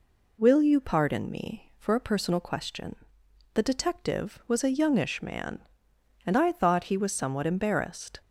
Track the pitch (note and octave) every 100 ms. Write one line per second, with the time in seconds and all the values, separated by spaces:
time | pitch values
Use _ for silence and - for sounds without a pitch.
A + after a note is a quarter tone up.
0 | _ _ _ - A3+ C#4+ D4 C#4+ - D#3+
1 | D3 A#2 - - - A3 - _ - A3+
2 | - G3+ - F3 - D3 - - - -
3 | - _ _ _ _ - A3 C4 - -
4 | - - - - - A#3 C4+ C4 D#4 A#3+
5 | B3 - - - - - - _ _ _
6 | _ _ - A3 E4+ E4+ F3 F3 - G3
7 | G3+ - C3+ C3+ D#3 F#3 G#3 E3 - -
8 | - - _